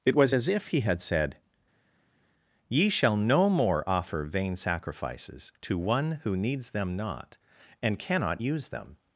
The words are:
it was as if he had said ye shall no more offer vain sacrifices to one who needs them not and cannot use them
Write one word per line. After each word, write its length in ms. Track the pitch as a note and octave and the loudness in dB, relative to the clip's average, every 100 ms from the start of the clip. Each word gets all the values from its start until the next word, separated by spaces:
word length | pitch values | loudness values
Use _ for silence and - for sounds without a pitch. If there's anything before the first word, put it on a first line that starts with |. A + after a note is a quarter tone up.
it 120 | - | 4
was 180 | D3 C3+ | 6 6
as 180 | B2+ C3 | 4 2
if 200 | G3+ - | -2 0
he 120 | D#3 | 0
had 200 | G2+ F2+ | 2 0
said 360 | - E2 D2 - _ _ _ _ _ _ _ _ _ _ _ _ _ | 0 0 0 -4 _ _ _ _ _ _ _ _ _ _ _ _ _
ye 220 | B2+ G#3 | 2 2
shall 280 | - B2 G#2 | 4 2 4
no 320 | G#2+ D3 G3+ | 4 4 4
more 340 | F3+ A2 D#2 F#2 | 4 2 2 2
offer 360 | F#2 F2 D#2+ | 0 0 -4
vain 320 | D2+ F#2+ F#2+ F2+ | -2 -2 -2 -2
sacrifices 960 | F#2 E2+ - D2+ B1+ B1+ - - - _ | -2 -2 -4 -6 -8 -8 -12 -12 -16 _
to 160 | - F2+ | -4 -2
one 420 | F#2 B2 D#3 D3+ | 0 0 -2 -4
who 120 | G#2+ F#2 | -2 -2
needs 340 | A2 C#3 A#2+ | -2 -4 -6
them 260 | G#2 F#2 F2+ | -4 -4 -4
not 420 | G#2+ C2 - - _ - - - | -6 -8 -12 -20 _ -20 -20 -4
and 180 | A2+ G2+ | -2 -2
cannot 420 | - F3+ F2 E2+ | -2 -2 -2 -2
use 280 | B2 D#3 - | -4 -4 -6
them 300 | A#2 G#2 D2+ _ | -12 -12 -20 _